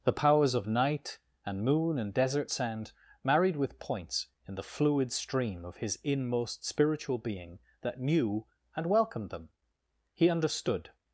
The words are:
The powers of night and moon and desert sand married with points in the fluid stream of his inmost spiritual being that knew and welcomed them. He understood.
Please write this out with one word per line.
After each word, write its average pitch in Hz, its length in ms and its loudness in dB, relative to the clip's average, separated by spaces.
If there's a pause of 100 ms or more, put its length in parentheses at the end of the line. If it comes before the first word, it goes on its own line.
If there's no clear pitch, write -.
The 120 100 2
powers 147 420 4
of 104 100 0
night 127 540 0 (260)
and 98 180 -4
moon 156 360 2
and 104 140 -4
desert 131 380 0
sand 110 420 -4 (300)
married 160 340 2
with 139 240 -2
points - 480 -6 (200)
in 98 60 -8
the - 80 -6
fluid 143 500 0
stream 107 520 -2
of 87 140 -10
his 104 240 -4
inmost 123 640 -2
spiritual 151 540 0
being 92 420 -8 (220)
that 127 180 -4
knew 127 460 2 (280)
and 165 120 -4
welcomed 190 440 0
them. 80 200 -10 (640)
He 170 160 4
understood. 151 600 -2 (240)